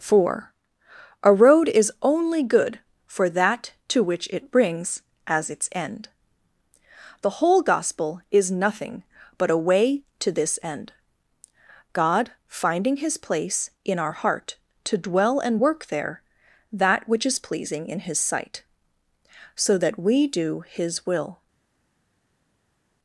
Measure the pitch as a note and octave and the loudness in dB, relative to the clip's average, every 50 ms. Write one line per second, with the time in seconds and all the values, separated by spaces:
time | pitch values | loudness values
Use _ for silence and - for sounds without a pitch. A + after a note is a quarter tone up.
0 | - - G#3+ G3+ F3 - - - - - _ _ _ _ _ _ _ _ - - | 2 4 4 4 4 2 -2 -6 -10 -18 _ _ _ _ _ _ _ _ -20 -20
1 | - _ _ _ - G3+ G3+ F#3+ A3+ C4 D4+ D#4+ D#4+ - - A3 G#3+ G#3 - _ | -20 _ _ _ 4 6 8 10 10 8 10 8 4 4 2 2 2 2 -2 _
2 | - C4 D4+ E4 E4+ E4 E4 D#4+ C#4 A3 B3+ G#3+ - A#3+ A3+ - _ _ _ _ | 0 0 2 2 0 0 0 -2 0 2 2 2 2 2 -6 -12 _ _ _ _
3 | _ _ - - F#3+ F3 E3 F3+ F3+ G3 A#3 A#3+ - - _ _ _ - - C4+ | _ _ -2 -2 -2 0 2 2 2 2 0 -2 -10 -20 _ _ _ -2 0 0
4 | G3+ F3 F3 E3 - - F#3+ F3 C4+ - - B3+ A#3 F3 E3 E3 F3 - - - | 2 0 -2 -4 -6 -8 -10 -10 -10 0 2 2 2 2 -2 -6 -8 -8 -10 -10
5 | _ _ _ _ _ - D#3+ D#3 D#3+ - D3+ _ - - - F#3 D#3+ - - - | _ _ _ _ _ -2 -2 -2 -2 -6 -10 _ -10 -8 -6 -8 -8 -8 -10 -14
6 | G#3+ _ _ _ _ _ _ _ _ _ _ _ _ _ _ _ _ _ - - | -18 _ _ _ _ _ _ _ _ _ _ _ _ _ _ _ _ _ -20 -20
7 | - - - _ - G3+ G3 - D4+ E4+ F#4 F#4+ D4 - F3+ D#3 E3 - - - | -20 -20 -16 _ -4 -4 -2 2 4 4 4 4 4 2 0 0 -2 -8 -6 -4
8 | E3 D3+ E3 F3+ _ _ - G3+ F#3+ F3+ F#3+ F3+ F#3+ G#3+ G#3+ - - - - F#3 | -6 -6 -6 -10 _ _ 2 2 2 2 -2 -2 -2 -2 -2 -4 -12 -12 -12 -16
9 | _ _ _ - - - _ _ F#3 E3 D#3+ E3 D#3+ F3+ F#3 G3 A3 C4 C#4 C#4 | _ _ _ -20 -20 -20 _ _ 0 0 0 0 2 2 4 4 4 2 0 -4
10 | _ _ _ _ - G3 D#3+ D#3 D3+ D3+ - - - E3 D3 C3 - - _ _ | _ _ _ _ -4 -4 -2 -2 -2 -2 -4 -6 -8 -10 -10 -12 -14 -18 _ _
11 | _ _ _ _ _ _ _ _ - _ _ _ _ - - - _ _ _ F3+ | _ _ _ _ _ _ _ _ -20 _ _ _ _ -20 -20 -20 _ _ _ 0
12 | D#3+ D#3+ F3 G#3 A#3+ - - _ _ _ - - - F3 E3+ F3 G3+ C4 C#4 C#4 | 0 2 2 0 -2 -4 -8 _ _ _ -10 -2 -2 -2 0 0 0 -2 -2 -2
13 | C#4+ D#4+ - - - - F#3+ D#3 E3 F#3 - - - - _ _ _ - F#3+ F3 | -2 -6 -6 -6 -6 -4 -4 -4 -4 -4 -6 -6 -6 -8 _ _ _ -4 -4 -4
14 | D#3 D3+ - - - G#3 D#3 - _ - - _ _ _ _ _ _ - A3+ F#3 | -4 -6 -6 -2 -2 -2 -2 -2 _ -16 -18 _ _ _ _ _ _ -4 -4 -4
15 | - G3 F3 F#3 G3+ A3+ C4 C#4 - B3 A3+ G#3 A#3+ D4+ D#4+ D#4 - - - D3 | -4 0 0 2 2 2 0 0 -2 -2 0 2 2 0 0 -2 -8 -8 -6 -6
16 | D3 - D#3+ - _ _ _ _ _ _ _ _ _ _ - F#3+ F#3+ F#3 G#3 - | -6 -6 -10 -12 _ _ _ _ _ _ _ _ _ _ -2 0 2 2 2 0
17 | - - A3+ A3+ - C4+ - - - - E3 E3 - - D#3+ D3+ D#3+ - D3+ - | 0 -2 -2 0 0 -2 -2 -4 -6 -8 -8 -8 -6 -8 -8 -8 -8 -8 -10 -8
18 | - F3+ D3+ - - - D#3+ - - - - - _ _ _ _ _ _ _ _ | -8 -6 -4 -4 -4 -2 -4 -6 -6 -8 -16 -20 _ _ _ _ _ _ _ _
19 | _ _ _ _ _ _ - - - - _ - - - G3+ F3+ E3+ D#3 - - | _ _ _ _ _ _ -20 -20 -20 -20 _ -4 0 0 2 2 2 -2 -2 -2
20 | E3+ G3+ B3 C#4 D4 C#4 - F3 E3 D#3 D#3 D#3+ E3 - - - F3 E3+ E3+ - | 0 2 2 2 2 0 0 -2 -2 -2 -4 -6 -10 -12 -8 -6 -6 -4 -6 -6
21 | _ F3+ F3+ D#3+ D3 - F3+ _ _ _ _ _ _ _ _ _ _ _ _ _ | _ -4 -4 -4 -4 -8 -12 _ _ _ _ _ _ _ _ _ _ _ _ _
22 | _ _ _ _ _ _ _ _ _ _ _ _ _ _ _ _ _ _ _ _ | _ _ _ _ _ _ _ _ _ _ _ _ _ _ _ _ _ _ _ _